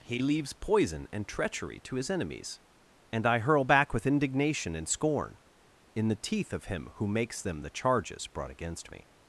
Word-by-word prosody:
He 120 Hz, +1 st, -3 dB
leaves 145 Hz, +2 st, +1 dB
poison 75 Hz, -3 st, +2 dB
and 105 Hz, 0 st, -6 dB
treachery -, -, -4 dB
to -, -, -8 dB
his 130 Hz, +1 st, -2 dB
enemies, 185 Hz, -5 st, -4 dB, 0.5 s
and 115 Hz, +1 st, -1 dB
I 120 Hz, 0 st, +6 dB
hurl 145 Hz, +4 st, +5 dB
back 140 Hz, 0 st, +6 dB
with 120 Hz, -, -2 dB
indignation 140 Hz, -, +2 dB
and 80 Hz, 0 st, -7 dB
scorn 150 Hz, -3 st, +1 dB, 0.6 s
in 110 Hz, 0 st, +1 dB
the 110 Hz, -, +2 dB
teeth 195 Hz, -, -3 dB
of 85 Hz, -, -6 dB
him -, -, -7 dB
who 105 Hz, -, -2 dB
makes 115 Hz, +2 st, -1 dB
them 85 Hz, -7 st, -5 dB
the 75 Hz, -, -9 dB
charges 130 Hz, +5 st, 0 dB
brought -, -, -8 dB
against 85 Hz, 0 st, -9 dB
me." -, -, -18 dB
120 Hz, 185 wpm, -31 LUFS, 105-145 Hz, 0.6 s, I